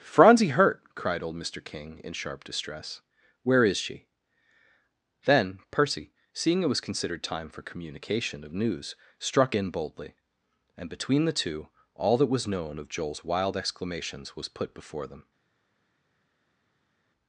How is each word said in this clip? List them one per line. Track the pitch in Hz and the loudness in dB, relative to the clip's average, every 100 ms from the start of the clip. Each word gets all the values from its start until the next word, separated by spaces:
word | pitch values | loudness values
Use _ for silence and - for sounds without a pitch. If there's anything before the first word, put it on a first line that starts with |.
"Phronsie | - - 185 233 196 | 2 10 12 10 6
hurt!" | 131 190 - _ | 4 4 2 _
cried | - 92 87 | -6 -4 -2
old | 82 | -4
Mister | 82 80 73 | -6 -8 -10
King | - 78 78 78 | -12 -12 -12 -12
in | - | -12
sharp | 82 80 71 | -10 -8 -10
distress. | - - - 76 - - _ _ _ _ | -10 -10 -8 -12 -12 -16 _ _ _ _
"Where | 123 131 | 2 6
is | 110 87 | 6 2
she?" | - - _ _ _ _ _ _ _ _ _ _ _ _ | -6 -12 _ _ _ _ _ _ _ _ _ _ _ _
Then | - 139 95 95 _ | 2 4 2 -6 _
Percy, | - 147 - - _ _ | 0 0 -2 -10 _ _
seeing | - 160 180 | -2 0 2
it | 165 | 0
was | 117 | -2
considered | - 101 90 85 | -4 -6 -6 -6
time | - 82 80 | -6 -8 -8
for | - | -14
communication | - 87 80 71 - 110 - 73 | -14 -12 -12 -14 -4 -4 -4 -10
of | 76 | -8
news, | 90 113 78 69 - _ _ | -2 -2 -2 -8 -16 _ _
struck | - 139 131 | 0 2 2
in | 104 98 | 2 -2
boldly; | 85 76 - 73 _ _ _ _ _ _ - | -4 -6 -10 -16 _ _ _ _ _ _ -14
and | 82 | -12
between | - - 139 | -10 0 0
the | 160 | 2
two, | 156 87 78 - _ _ | -2 -4 -8 -12 _ _
all | - 98 120 | -4 0 2
that | 135 | 2
was | 123 104 | 0 -2
known | 95 80 73 | -4 -4 -8
of | 73 | -10
Joel's | - 76 76 | -6 -6 -6
wild | 82 87 95 95 | -4 0 0 -2
exclamations | - - 90 82 - 71 69 - | -6 -8 -8 -8 -8 -12 -14 -12
was | 71 | -14
put | - - | -8 -8
before | - - 78 69 | -8 -12 -10 -10
them. | - _ _ _ _ _ _ _ _ _ _ _ _ _ _ _ _ _ _ _ _ | -14 _ _ _ _ _ _ _ _ _ _ _ _ _ _ _ _ _ _ _ _